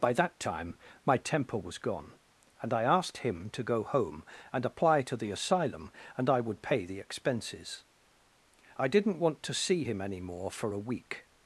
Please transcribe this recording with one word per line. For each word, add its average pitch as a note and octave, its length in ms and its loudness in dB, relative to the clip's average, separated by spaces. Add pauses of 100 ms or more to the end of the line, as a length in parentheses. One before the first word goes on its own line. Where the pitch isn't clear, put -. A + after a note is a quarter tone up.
By B2 120 4
that E3+ 260 2
time E2+ 400 -4 (260)
my C3+ 120 6
temper C3+ 420 0
was F2 180 -8
gone, E2+ 360 -4 (500)
and A#2 100 -2
I A#2 80 2
asked E3 360 4
him G#2+ 340 -2
to - 100 -6
go A2+ 220 0
home E2 420 0 (260)
and B2+ 140 -2
apply D3+ 380 4
to C3 120 -4
the A2+ 140 -4
Asylum G2 640 0 (260)
and B2+ 100 2
I B2+ 140 4
would A2+ 220 -4
pay G#2 240 0
the F#2+ 120 -8
expenses; - 840 -6 (920)
I C3+ 100 2
didn't G3+ 320 4
want E3 240 0
to - 100 -6
see F3+ 300 0
him A2+ 200 -2
any G2 200 -4
more F2+ 320 -6
for G#2 200 -4
a G2+ 80 -4
week. - 480 -8 (180)